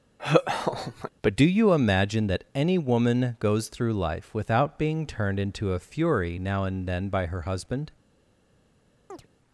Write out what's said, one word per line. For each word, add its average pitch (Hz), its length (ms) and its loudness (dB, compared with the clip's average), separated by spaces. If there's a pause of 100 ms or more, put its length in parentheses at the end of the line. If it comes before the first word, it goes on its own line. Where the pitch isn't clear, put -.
(1200)
But 107 140 2
do 135 80 8
you 196 280 4
imagine 104 560 2
that 90 160 -2 (100)
any 175 240 0
woman 120 600 2
goes 107 280 0
through 117 260 -4
life 85 400 -4
without 113 460 0
being 156 260 -2
turned 98 340 -2
into 98 340 -2
a 90 60 -2
fury 98 600 -2
now 98 260 -2
and 95 240 -4
then 92 220 -2
by 95 180 -2
her 85 160 -6
husband?" 98 480 -6 (1600)